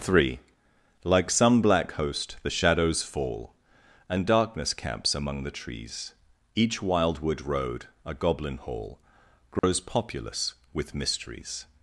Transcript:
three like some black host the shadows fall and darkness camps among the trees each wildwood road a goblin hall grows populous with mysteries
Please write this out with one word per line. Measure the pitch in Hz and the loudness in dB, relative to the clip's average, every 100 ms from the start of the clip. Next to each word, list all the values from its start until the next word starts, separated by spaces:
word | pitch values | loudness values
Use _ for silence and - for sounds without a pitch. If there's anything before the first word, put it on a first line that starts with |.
three | - 92 67 64 _ _ _ _ _ _ | 4 4 4 -4 _ _ _ _ _ _
like | 87 92 90 | 2 2 4
some | - 120 120 | 4 6 6
black | 104 90 73 - | 6 4 2 -2
host | 73 71 - - | -4 -4 -10 -8
the | - | -6
shadows | - 87 82 82 80 | 2 4 4 2 0
fall | - 78 64 55 58 _ _ _ _ _ - | -4 -4 -4 -6 -10 _ _ _ _ _ -4
and | 92 | -2
darkness | 87 110 110 - 71 | 4 4 4 -2 -4
camps | - 71 55 - | -4 -6 -4 -2
among | 71 71 71 | -2 -2 -4
the | 69 | -6
trees | - - 57 57 - - _ _ _ _ | -8 -10 -10 -10 -12 -12 _ _ _ _
each | - 113 - | 0 2 2
wildwood | 95 87 82 76 78 71 | 0 4 2 2 -2 -2
road | 69 69 64 60 - _ - | -2 -2 -2 -6 -12 _ -12
a | |
goblin | - 87 71 73 64 | -2 0 0 -4 -8
hall | - 58 50 - _ _ _ _ _ | -8 -8 -10 -14 _ _ _ _ _
grows | - 92 90 | 0 2 0
populous | - 123 - 69 55 - - - _ | 0 -4 -2 -8 -8 -6 -6 -8 _
with | - - | -4 -4
mysteries | 71 71 - - - - - - _ | -4 -4 -4 -6 -12 -10 -12 -12 _